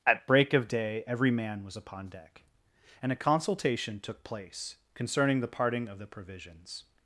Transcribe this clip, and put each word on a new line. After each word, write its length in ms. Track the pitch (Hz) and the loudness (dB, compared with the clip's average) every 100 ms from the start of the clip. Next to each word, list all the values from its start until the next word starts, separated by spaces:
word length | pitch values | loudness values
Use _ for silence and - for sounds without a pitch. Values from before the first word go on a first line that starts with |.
"At 220 | - 113 | 4 2
break 280 | - 131 139 | 6 6 6
of 140 | 143 113 | 2 2
day 360 | 117 110 110 | -2 -2 -4
every 240 | 117 123 131 | -4 2 2
man 340 | 120 110 104 | 2 -2 -8
was 140 | 98 104 | -10 -14
upon 320 | - 95 95 | -14 -12 -12
deck, 320 | 92 80 - _ _ _ _ _ - | -14 -18 -20 _ _ _ _ _ -8
and 80 | 131 | -4
a 40 | |
consultation 840 | 131 151 156 156 190 139 117 - 104 | 0 2 4 2 0 0 -2 -4 -8
took 240 | - 110 | -10 -12
place 540 | - 110 90 - - - _ | -12 -12 -12 -12 -14 -14 _
concerning 460 | - 120 - 139 135 | -8 -2 2 4 4
the 120 | 120 | 0
parting 340 | - 120 120 117 | 0 0 0 -6
of 120 | 101 | -12
the 80 | 104 | -14
provisions. 760 | - 92 92 87 82 90 - - _ | -14 -14 -16 -16 -20 -16 -16 -16 _